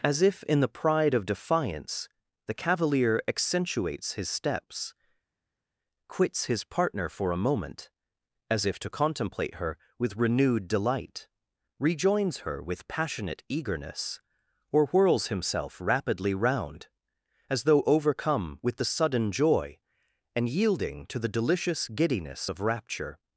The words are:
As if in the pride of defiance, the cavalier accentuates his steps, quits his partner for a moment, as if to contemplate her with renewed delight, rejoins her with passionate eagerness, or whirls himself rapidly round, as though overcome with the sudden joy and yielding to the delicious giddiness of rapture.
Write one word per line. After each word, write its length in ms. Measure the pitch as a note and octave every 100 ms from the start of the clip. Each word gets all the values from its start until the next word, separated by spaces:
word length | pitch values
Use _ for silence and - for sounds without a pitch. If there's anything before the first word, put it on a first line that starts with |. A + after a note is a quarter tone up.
As 200 | C#3+ C#3+
if 200 | F#3+ F#3+
in 160 | - C#3+
the 140 | C3
pride 380 | - D#3+ D#3 D3+
of 140 | B2+ F#2+
defiance, 800 | G2 - E3 B2+ D#2 - - - _ _ _ -
the 80 |
cavalier 680 | A2 E3 F3 D#3+ C#3 A#2+ A2+ -
accentuates 840 | - - F3 F3+ - F2 D2 -
his 160 | - F2+
steps, 680 | - D3+ B2 _ - - _ _ _ _ _ _ _ _ _ _ _ _
quits 380 | - F#3 - -
his 180 | A2+
partner 460 | - - F3+ G2 E2+
for 200 | - F#2+
a 120 | F2
moment, 480 | A2+ C3 D#2 - - _ _ _ _ _ _
as 140 | A2
if 140 | G2+ -
to 120 | -
contemplate 680 | - D3+ D3+ G#2 - E2+ -
her 200 | E2+ D#2 _ _
with 180 | A#2+ G2+
renewed 500 | A#2 A#2+ C3+ A2+ F2+
delight, 600 | G#2 G#2+ C3 D#2+ - - _ _ _ _ _
rejoins 600 | D3 D#3+ F#3 G#3 G3 -
her 240 | - C#2+
with 260 | - F2+ -
passionate 540 | - D#3+ - F#2+ - _
eagerness, 720 | C#3+ A#2 D#2+ D2 - - - _ _ _ _ _
or 140 | D3+ D3
whirls 400 | F#3 F#3+ B2+ -
himself 520 | G2 - F2 C#2+ -
rapidly 540 | F2+ B2+ - F#2 G2
round, 560 | F#2+ A#2 C3 D2+ - - _ _ _ _ _ _
as 140 | C3
though 180 | D3 D3
overcome 760 | - D#3 D3 C3+ D#3 C#3 E2 C#2+
with 140 | B2 -
the 80 |
sudden 460 | A#2+ - D#3+ B2+ A2
joy 460 | G2 D#3 A#2+ D2 - _ _ _ _ _ A#2+
and 100 | A#2+
yielding 580 | D3 A3 F3 E2+ D2 C#2
to 120 | B2
the 100 | A2
delicious 600 | A2+ A#2 F3+ - E3 -
giddiness 600 | G#2+ D#3+ A2 D2+ C2 -
of 140 | D#2
rapture. 580 | G#2+ A#2 _ - D2 D2+ _